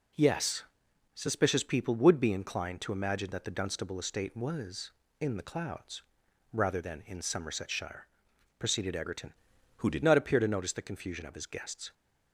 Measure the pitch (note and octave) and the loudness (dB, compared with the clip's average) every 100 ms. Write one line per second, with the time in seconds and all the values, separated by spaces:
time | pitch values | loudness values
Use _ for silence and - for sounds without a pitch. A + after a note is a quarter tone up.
0 | _ - D3 G#2+ - - - _ _ _ | _ 4 4 4 -2 -4 -10 _ _ _
1 | _ - D#3 - C#3+ C#3 - C3 A#2+ A#2 | _ -8 -6 2 4 4 2 0 2 8
2 | C#3+ D3+ A#2+ F#2+ G2 G#2+ F2 F#2 - G2 | 8 8 2 2 -2 -2 -2 -4 -4 -2
3 | G2 G2 G2 F#2 - F#2 F#2+ - F#2 F#2 | 0 0 -2 -6 -6 -4 -4 -4 -6 -6
4 | - G#2+ G2 A2+ B2 E3 G2 G2 - _ | -4 -4 -4 -4 -4 -4 -8 -10 -12 _
5 | _ _ D3+ G#2 - E3 E3 F2 - - | _ _ -4 -4 -6 -8 -6 -8 -10 -16
6 | _ _ _ _ _ A2 G2 F2+ E2+ D2+ | _ _ _ _ _ 0 2 0 -6 -10
7 | - F2+ - F#2+ D#2+ - - - - - | -10 -8 -4 -4 -4 -8 -6 -6 -8 -14
8 | - _ _ _ _ _ A2+ - F#2+ E2+ | -18 _ _ _ _ _ -2 0 -2 -4
9 | D#2+ E2+ D#2+ - _ _ _ - G#2+ - | -6 -8 -10 -16 _ _ _ -2 0 4
10 | D#3 D3 - C3 A2 G2+ F2+ - - G2 | 6 6 6 2 4 0 -2 -8 -10 -8
11 | F#2 E2 C#2+ - - - - - - _ | -6 -8 -10 -12 -10 -10 -10 -12 -12 _
12 | _ _ _ | _ _ _